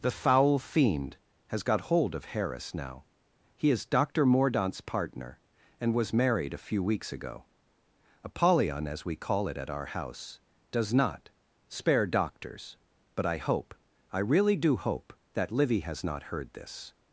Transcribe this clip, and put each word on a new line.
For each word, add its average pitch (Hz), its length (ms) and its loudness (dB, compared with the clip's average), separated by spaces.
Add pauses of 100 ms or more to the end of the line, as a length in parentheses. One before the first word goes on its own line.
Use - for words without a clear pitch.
"The 127 100 2
foul 139 460 4
fiend" 82 600 2 (320)
has 107 120 -4
got - 280 0
hold 131 260 2
of - 180 -8
Harris 76 400 -4
now, 67 320 -8 (500)
he 151 140 2
is 120 160 0
Doctor 139 400 2
Mordaunt's 123 560 2
partner, 67 580 -6 (400)
and 117 140 0
was 113 180 0
married 110 440 2
a - 120 -14
few 104 140 0
weeks 98 320 -2
ago. 65 320 -10 (800)
Apollyon, 95 640 2
as 73 180 -6
we 85 100 -2
call 101 320 -2
it 71 120 -6
at 67 100 -8
our 73 160 -6
house, - 540 -10 (320)
does 113 200 0
not 123 380 0 (400)
spare 123 380 2
doctors,' - 680 -2 (360)
but 87 140 -2
I 85 100 0
hope, 90 380 -2 (340)
I 95 100 -2
really 180 360 2
do 147 200 2
hope, - 380 -6 (200)
that 95 180 -2
Livy 120 300 2
has 78 240 -6
not 73 260 -4
heard 71 220 -6
this." - 420 -16 (180)